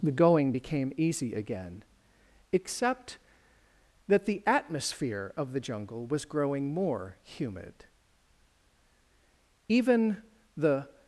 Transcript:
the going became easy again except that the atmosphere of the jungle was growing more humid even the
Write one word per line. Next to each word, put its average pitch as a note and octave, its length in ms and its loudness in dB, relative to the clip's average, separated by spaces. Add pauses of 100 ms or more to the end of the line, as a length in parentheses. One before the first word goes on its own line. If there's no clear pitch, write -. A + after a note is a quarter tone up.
the D#3 80 2
going D3 420 6
became C3+ 460 -2
easy D#3 360 0
again G2+ 500 -8 (720)
except B3 640 -2 (880)
that G3 180 4
the G3+ 220 -2
atmosphere C3+ 920 -2
of C3+ 160 -6
the C3+ 80 -2
jungle A2+ 460 -8
was D3 180 -4
growing C#3 480 -2
more B2 500 -4
humid - 640 -10 (1800)
even A3+ 540 4 (340)
the C#3+ 320 2 (200)